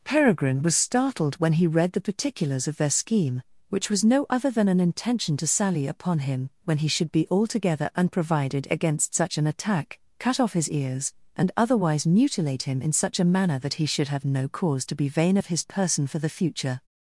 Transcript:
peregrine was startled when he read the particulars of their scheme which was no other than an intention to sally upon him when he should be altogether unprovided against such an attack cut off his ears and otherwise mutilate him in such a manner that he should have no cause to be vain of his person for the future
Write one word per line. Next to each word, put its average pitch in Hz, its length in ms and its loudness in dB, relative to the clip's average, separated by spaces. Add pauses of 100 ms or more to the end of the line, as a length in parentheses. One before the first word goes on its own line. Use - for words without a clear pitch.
peregrine 160 580 2
was 165 140 2
startled 254 600 0
when 160 180 2
he 170 140 4
read 165 260 2
the 196 80 -2
particulars 147 680 -4
of 147 100 -6
their 147 120 0
scheme 139 540 0 (260)
which 196 200 -4
was 208 140 0
no 254 260 4
other 254 220 0
than 214 160 2
an 185 140 4
intention 175 560 -2
to 156 100 -4
sally 170 400 0
upon 170 320 -2
him 135 300 -4 (160)
when 156 140 0
he 156 100 0
should 156 220 -2
be 160 200 2
altogether 185 640 0
unprovided 156 720 0
against 156 460 -2
such - 220 0
an 151 100 2
attack 156 520 -4 (200)
cut 247 200 -2
off 233 140 0
his 165 160 0
ears 135 440 -4 (220)
and - 200 0
otherwise 185 520 2
mutilate 170 560 2
him 131 180 -2
in 151 100 -2
such - 280 -2
a 180 40 4
manner 175 360 2
that 135 140 -4
he 156 120 0
should 139 220 0
have 139 180 -4
no 135 220 0
cause 139 360 -2
to 156 120 -6
be 143 120 0
vain 170 300 2
of 196 100 0
his 170 180 -4
person 165 420 -2
for 160 120 -6
the 151 120 -2
future 135 500 -4 (220)